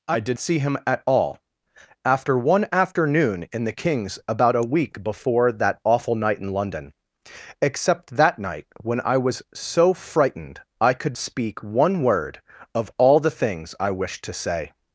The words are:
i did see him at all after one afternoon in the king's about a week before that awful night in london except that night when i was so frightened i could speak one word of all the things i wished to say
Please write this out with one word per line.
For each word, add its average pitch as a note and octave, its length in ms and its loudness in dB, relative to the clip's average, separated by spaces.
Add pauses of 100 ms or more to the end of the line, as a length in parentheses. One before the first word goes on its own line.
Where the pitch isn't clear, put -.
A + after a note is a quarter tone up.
i A#2 120 0
did A#2+ 200 -4
see E3+ 200 -2
him C#3 280 -2
at - 180 0
all A2 340 0 (640)
after C3 360 2
one F3+ 340 2
afternoon D3 800 2
in A#2 140 -4
the A2 80 -2
king's A#2+ 560 -4
about A#2+ 260 2
a A#2 80 2
week A#2 400 -2
before A#2+ 480 0
that G#2+ 320 -2
awful A#2 320 0
night G#2+ 240 0
in G2 140 -6
london E2+ 400 -4 (680)
except D3 540 0
that D3+ 240 4
night E2+ 300 -8 (140)
when A#2+ 180 -2
i B2 160 0
was B2+ 260 -2 (100)
so F3+ 400 2
frightened E2+ 680 -2 (200)
i B2 120 6
could C3 240 -4
speak - 480 -6
one D3+ 360 0
word F2 400 0 (320)
of A2+ 240 -4
all C3+ 220 6
the D3+ 100 2
things F2 480 -4
i G2 140 -2
wished F#2 320 -6
to - 100 -10
say E2+ 380 -6 (240)